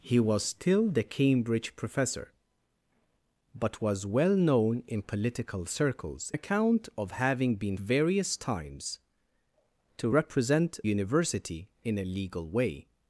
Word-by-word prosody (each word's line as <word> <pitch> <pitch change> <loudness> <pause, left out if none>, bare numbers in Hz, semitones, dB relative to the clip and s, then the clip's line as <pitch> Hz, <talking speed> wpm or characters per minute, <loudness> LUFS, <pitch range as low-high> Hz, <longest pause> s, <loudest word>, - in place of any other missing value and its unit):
He 120 -1 +4
was 110 -3 +3
still 200 +5 +2
the 130 - +2
Cambridge 115 -1 +1
professor, - - -3 1.2
but - - -4
was 100 -2 -1
well 140 - +3
known 125 - +4
in 110 -3 -4
political 110 -4 -4
circles 135 +5 -2
account 215 +8 +1
of 100 -3 -5
having 130 -1 +2
been 100 -2 -4
various 160 - +2
times 75 - -6 1.0
to 115 - -1
represent 155 +3 +2
University 100 - 0 0.2
in 110 -3 -1
a 95 - -3
legal 90 -3 -6
way. 115 - -2
120 Hz, 120 wpm, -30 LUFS, 100-150 Hz, 1.2 s, He